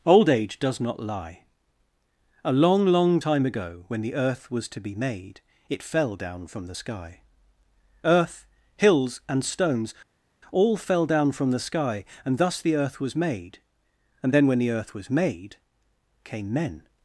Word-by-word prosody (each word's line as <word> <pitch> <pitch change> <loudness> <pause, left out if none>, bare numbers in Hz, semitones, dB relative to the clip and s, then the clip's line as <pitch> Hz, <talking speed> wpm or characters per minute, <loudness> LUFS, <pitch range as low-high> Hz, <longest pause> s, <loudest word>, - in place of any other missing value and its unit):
Old 195 +5 +8
age 110 -5 +2
does 130 -4 -2
not 120 -1 -4
lie. 95 -6 -8 1.0
A - - 0
long, 180 +9 +5
long 175 -2 +5
time 150 -4 +1
ago, 90 -8 -5
when 115 -2 -4
the 115 +3 -5
earth 130 -2 -2
was 115 -2 -5
to - - -11
be 105 -2 -9
made, 100 -6 -6 0.3
it - - -5
fell 155 -10 -1
down 90 -2 -10
from 90 0 -11
the 90 - -13
sky. 90 -1 -10 0.8
Earth, 170 +1 +3 0.3
hills 135 -12 +4
and 135 -3 -1
stones, 125 - -1 0.6
all 210 +4 +4
fell 180 -4 +1
down 150 -3 +3
from 135 -1 -1
the 125 - 0
sky, 125 - -3 0.2
and 130 -1 0
thus 180 0 +1
the 165 -2 +1
earth 140 -3 -2
was 135 0 -5
made. 135 - -3 0.6
And 130 +1 0
then, 145 -1 +7
when 130 -2 +4
the 120 -1 +1
earth 110 -1 -5
was 95 -4 -12
made, 135 - -1 0.7
came 105 -2 -8
men. 145 - -4
130 Hz, 170 wpm, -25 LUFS, 105-160 Hz, 1.0 s, Old